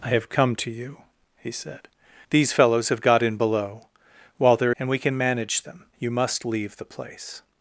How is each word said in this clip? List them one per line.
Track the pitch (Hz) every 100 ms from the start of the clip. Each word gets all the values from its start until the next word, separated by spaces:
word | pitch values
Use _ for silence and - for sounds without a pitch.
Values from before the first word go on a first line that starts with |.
"I | 117
have | 117 -
come | - 131 117
to | 120
you," | 113 127 135 _ _ _ _
he | 120
said; | - - - - _ _ - -
"these | 151 135
fellows | - 123 117 110
have | 113
got | 123 117
in | 117 107
below. | 113 107 101 107 - _ _ - - _
While | 127 117
there | 123 120
and | 127
we | 135
can | 147 131
manage | 127 120 107 -
them, | - - - _
you | 120
must | 120 127 - 117
leave | 110 104 -
the | -
place." | - 123 - - - _ _